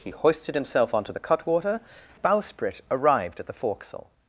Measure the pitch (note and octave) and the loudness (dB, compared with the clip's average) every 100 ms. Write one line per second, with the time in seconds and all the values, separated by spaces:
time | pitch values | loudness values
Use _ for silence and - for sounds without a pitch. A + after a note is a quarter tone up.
0 | G2 - D3+ D#3+ - C#3+ C3 C#3 A#2 A2 | -12 2 2 2 -4 -4 0 2 2 2
1 | G2+ F#2 - D#3+ - E3+ G3+ A3+ - - | -2 -10 0 0 2 0 0 -6 -8 -20
2 | - - F3 G#3 - - G#2 - _ B2+ | -20 -4 0 2 -2 -4 -6 -6 _ 2
3 | D3 C3 F2 - - - A#2 G2 - - | 4 4 0 -8 -12 -4 -4 -4 -10 -16
4 | - _ | -18 _